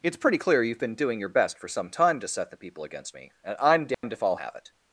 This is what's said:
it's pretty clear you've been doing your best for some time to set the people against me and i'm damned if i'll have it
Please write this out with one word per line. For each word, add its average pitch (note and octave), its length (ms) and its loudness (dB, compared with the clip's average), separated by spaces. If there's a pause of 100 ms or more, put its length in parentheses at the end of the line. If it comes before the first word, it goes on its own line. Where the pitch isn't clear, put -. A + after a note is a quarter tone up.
it's E3+ 140 -2
pretty D4 220 2
clear D3+ 260 4
you've A#2 160 -2
been A2+ 160 -4
doing A#2+ 240 -2
your G2 100 -6
best F#2+ 300 2
for F#2 80 -14
some F2+ 220 -6
time D#3+ 320 2
to G2 80 -8
set - 220 -4
the - 60 -18
people D#2 280 -12
against C#2+ 320 -14
me C2+ 160 -20 (120)
and G2+ 160 -8
i'm D3+ 280 4
damned A#2+ 260 -4
if - 100 -6
i'll F#2 140 2
have D2+ 220 -8
it - 160 -20 (200)